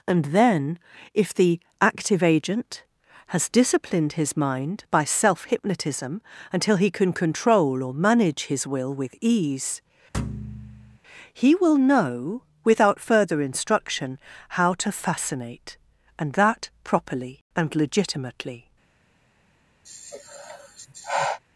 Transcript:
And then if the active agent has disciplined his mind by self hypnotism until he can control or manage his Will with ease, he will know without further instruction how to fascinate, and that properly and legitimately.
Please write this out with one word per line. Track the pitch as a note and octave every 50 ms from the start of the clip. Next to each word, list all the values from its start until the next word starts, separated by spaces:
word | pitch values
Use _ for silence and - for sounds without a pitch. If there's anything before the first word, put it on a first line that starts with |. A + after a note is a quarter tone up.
| _
And | - F3 F3 C#3+
then | C#3+ D3+ G3+ A#3 B3 G3+ D3+ C#3 C#3+ F3 - _ _ - - - - _
if | - G3+ - -
the | - F#3 F3 E3+ E3+ _ _ _ _
active | - A3+ - - - - G#3+ E3 F3+
agent | E3+ D#3+ D#3 - - G3 A#3+ - _ - - _ _ _ _ _ _ - - _
has | - - C3+ - -
disciplined | - A3+ B3+ - - E4+ - - - F3 D#3 D3 -
his | E3 D3+ - -
mind | D#3+ C#3+ C#3 C3 B2+ C3+ D3+ G3 - - _
by | - D#3+ D3
self | - - - - G#3 E3+ - -
hypnotism | - B3 - - G#3 F3+ - - D#3 C3+ - C#3 B2+ D#3 A3 _ - - - - -
until | - F3 - G#3 G#3+
he | E3+ G3+ G3+
can | E3+ - G3+ F3+ E3
control | - F3+ D#3+ D3+ - - A#3+ A3+ G3+ D#3+ C#3 C3 C3 C3
or | B2+ B2+
manage | D3 F3+ G#3 A#3 A#3+ G#3+ E3 - - -
his | - C#3+ B2+ -
Will | C#3 C#3 C3+ B2+ C3+ C#3
with | C3+ C3+ B2+ - _
ease, | - A#3 A#3 A3 E3 C#3+ C3+ C3 - - - - _ _ _ _ _ _ - - - - - - - - - - - - - - - - - _ _ - - - - -
he | _ - - C4 E4
will | G4 F#4 E4 D#4
know | C#4 C4 C4 C#4+ B3+ F3 B2+ B2 A#2+ B2 D#3+ G#3+ B3+ _ _ _ _ _
without | A3 A3+ - A3 G3+ - -
further | - - A3+ G#3+ G3+ E3+ E3 D3
instruction | C#3+ C3+ B2+ - - - A3 - _ - - - - B2+ C3 - _ - - - - _
how | - - F3 F3+ F3+
to | - - G#3+
fascinate, | - - - F#3+ E3 - - - D#3 C3 A#2+ A#2 A#2+ - _ - - _ _ _ _ _ _ _ _ -
and | D#3+ D3
that | C3+ F#3 G3+ G#3+ A3+ - - - _ _
properly | _ - - E3+ _ - D3 B2+ B2 B2+ C3 _ _ _ _
and | F3 E3 D3 -
legitimately. | D#3 D3+ C#3+ - - - - - D3+ B2+ B2 - _ - C#3+ B2 A#2 _ _ _ _ _ _ _ _ _ _ _ _ _ _ _ _ _ _ _ _ _ _ _ _ _ - - - - - - - - - - - - - - - - - _ - - _ _ - - - - - - - - - _ _ _